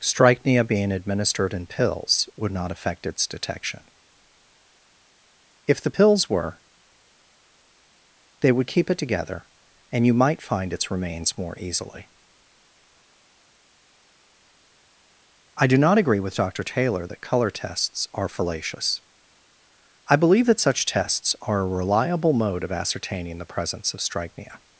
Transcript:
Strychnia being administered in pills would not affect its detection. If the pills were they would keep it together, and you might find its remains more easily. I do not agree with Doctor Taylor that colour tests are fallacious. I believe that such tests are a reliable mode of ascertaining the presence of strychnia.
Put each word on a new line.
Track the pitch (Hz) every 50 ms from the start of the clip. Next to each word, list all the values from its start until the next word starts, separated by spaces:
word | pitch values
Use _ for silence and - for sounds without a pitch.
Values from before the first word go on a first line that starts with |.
| -
Strychnia | - - - 127 123 123 - - 139 127 123 117
being | 110 117 101 101 98
administered | 98 92 92 101 98 101 104 - - - 98 92 -
in | 90 90
pills | - - - 127 101 - - - - - - - - _
would | - 110 101
not | 95 92 87 90
affect | 87 - - 95 85 _ -
its | 92 80 - -
detection. | - - 85 - - - - - - - - - _ _ _ _ _ _ _ _ _ _ _ _ _ _ _ _ _ _ _ _ _ _ _ _ _ _ _ _ _ _ _ _ _ _ _ _
If | - 139 -
the | - 143
pills | - - 202 214 208 196 - -
were | 107 87 82 80 - _ _ _ _ _ _ _ _ _ _ _ _ _ _ _ _ _ _ _ _ _ _ _ _ _ _ _ _ _ _ _ _ _ _ _ _ _
they | - 135 120
would | 127 127
keep | - - 175 170 -
it | 185
together, | - 156 123 107 87 82 - 92 87 - _ _ _ _ _ _ _ _ _
and | - 120 117
you | 123 117
might | 120 127 143 165 -
find | - - 113 95 95 92
its | 92 - - -
remains | 98 92 92 87 82 82 82 - -
more | - 92 85 87 -
easily. | 101 90 85 - - - - - - _ _ _ _ _ _ _ _ _ _ _ _ _ _ _ _ _ _ _ _ _ _ _ _ _ _ _ _ _ _ _ _ _ _ _ _ _ _ _ _ _ _ _ _ _ _ _ _ _ _ _ _ _ _ _ _ _ _ _ _ _ _ _ _ _ _ _ _ _ _
I | - 139
do | 127 131
not | 131 147 165 196
agree | 220 190 143 107 98
with | 95 98 -
Doctor | - 98 92 - - 95
Taylor | - - 127 131 127 104 90 87
that | 87 - -
colour | - - 131 123 120 101
tests | - - - 92 82 - - - _ - - - -
are | - 98 95
fallacious. | - - 92 87 85 80 - - - - - - - - _ _ _ _ _ _ _ _ _ _ _ _ _ _ _ _ _ _ _ _ _
I | - 143
believe | 147 170 165 185 226 247
that | 240 214 -
such | - 143 127 - -
tests | - - 101 92 - - - - - - -
are | - - 104 98
a | 95 92
reliable | 92 92 92 95 101 107 123 165 180 165 160 165 139
mode | 117 107 104 92 87
of | 90 90
ascertaining | 92 87 90 - - 98 - - 104 90 87 85 82 85
the | 87 -
presence | - - 85 - - 87 - -
of | - 92
strychnia. | - - - - 85 82 _ - 101 - - - _ _ _